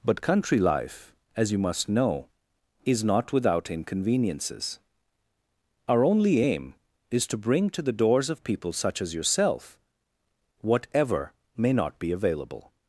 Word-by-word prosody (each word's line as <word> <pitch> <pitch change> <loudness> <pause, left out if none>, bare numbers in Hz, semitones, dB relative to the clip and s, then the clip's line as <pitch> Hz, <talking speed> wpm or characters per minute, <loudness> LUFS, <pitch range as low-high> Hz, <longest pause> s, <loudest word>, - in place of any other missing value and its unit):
But - - +1
country - - +2
life, - - -1 0.2
as 110 -1 +1
you 100 - +1
must 90 -3 -1
know, 105 - 0 0.6
is 125 -4 +2
not 120 +6 +1
without 115 -11 +2
inconveniences. 95 - -2 1.1
Our 120 +1 +5
only 205 - +4
aim 65 - 0 0.4
is 120 0 +1
to 115 - -3
bring 135 - +2
to 175 - -5
the 130 -5 0
doors 120 +6 +3
of 160 - -6
people 95 -6 -4
such 80 - -2
as 85 -2 -5
yourself 80 -2 +1 0.8
whatever 120 - 0 0.2
may 120 +3 +2
not 120 - -1
be 85 -1 -3
available." 90 - -3
115 Hz, 140 wpm, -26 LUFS, 90-130 Hz, 1.1 s, Our